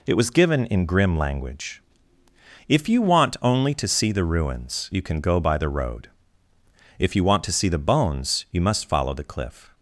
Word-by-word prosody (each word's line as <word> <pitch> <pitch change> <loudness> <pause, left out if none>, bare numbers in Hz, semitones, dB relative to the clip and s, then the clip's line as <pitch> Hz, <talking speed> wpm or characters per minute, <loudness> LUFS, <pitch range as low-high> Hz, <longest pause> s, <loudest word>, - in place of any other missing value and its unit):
It - - +1
was 120 0 +2
given 155 -5 +4
in 90 -5 -1
grim 90 -1 +2
language. 70 -2 -6 0.9
"If 150 - +2
you 235 +2 +3
want 170 - +4
only 130 +3 +2
to 115 -7 -5
see 110 +2 +2
the 100 -3 -1
ruins 70 -8 -4
you 95 - -3
can 80 -4 -5
go 85 +3 +1
by 80 -2 +1
the 80 - -3
road; 65 -4 -6 0.9
if 95 +1 -1
you 95 - +3
want 100 +2 +3
to - - -4
see 95 +3 +2
the 85 -2 -1
bones 70 -1 0
you 90 - -2
must 105 +3 0
follow 70 0 -1
the - - -10
cliff." - - -12
90 Hz, 195 wpm, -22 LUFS, 75-115 Hz, 0.9 s, given